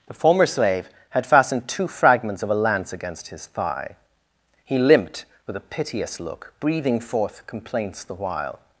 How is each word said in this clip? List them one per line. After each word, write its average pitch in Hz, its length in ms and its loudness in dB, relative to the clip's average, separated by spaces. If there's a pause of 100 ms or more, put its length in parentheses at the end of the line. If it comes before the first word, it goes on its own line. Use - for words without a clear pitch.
The - 60 -16
former 175 320 4
slave 95 440 0 (200)
had 127 180 -2
fastened 135 400 4
two 185 200 -4
fragments 113 560 2
of 104 60 -6
a 104 60 2
lance 104 380 0
against 87 340 -10
his - 180 -14
thigh; 71 520 -6 (680)
he 131 140 0
limped 127 460 4 (200)
with 98 100 -10
a - 120 -10
piteous - 520 -6
look, - 400 -10
breathing 143 400 -2
forth 107 460 -6
complaints 107 580 -8
the 95 120 -12
while. 85 460 -8 (200)